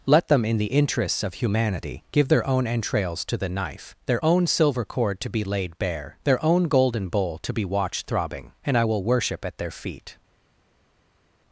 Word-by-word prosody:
Let 150 +5 +6
them, 140 -6 +5
in 110 +1 +1
the 105 +3 -2
interests 140 -5 +2
of 95 -4 -4
humanity, 110 -5 -2
give 145 -2 +4
their 160 - +4
own 130 -1 +2
entrails 100 -7 -1
to - - -2
the 95 - -3
knife, 90 -5 -6
their 125 +3 +1
own 175 +2 +4
silver 140 - +3
cord 105 -4 -2
to - - -5
be 110 -3 -2
laid 95 -4 -4
bare, 80 -7 -4
their 135 0 +2
own 170 +1 +3
golden 125 - +2
bowl 90 -5 -1
to - - -4
be 105 -3 -2
watched 100 -1 -2
throbbing, 65 -3 -4
and 135 -4 +2
I 115 - +4
will 110 -4 0
worship 125 -1 0
at - - -7
their - - -5
feet. - - -10
110 Hz, 195 wpm, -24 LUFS, 95-130 Hz, -, Let